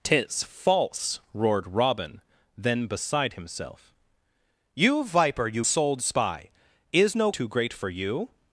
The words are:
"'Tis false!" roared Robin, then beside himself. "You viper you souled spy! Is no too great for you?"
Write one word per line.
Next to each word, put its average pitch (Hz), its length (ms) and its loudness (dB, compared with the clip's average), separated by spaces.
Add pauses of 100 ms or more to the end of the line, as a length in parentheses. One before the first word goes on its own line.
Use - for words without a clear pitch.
"'Tis - 380 0
false!" - 760 0 (120)
roared 104 360 0
Robin, 101 540 -2 (360)
then 120 300 0
beside 131 460 -2
himself. - 600 -12 (800)
"You 277 300 4
viper 139 440 2
you 113 160 -2
souled 143 380 0
spy! 98 480 -2 (420)
Is 196 240 4
no 214 160 2
too 127 160 -4
great 117 260 -2
for 98 180 -6
you?" 101 400 -4 (220)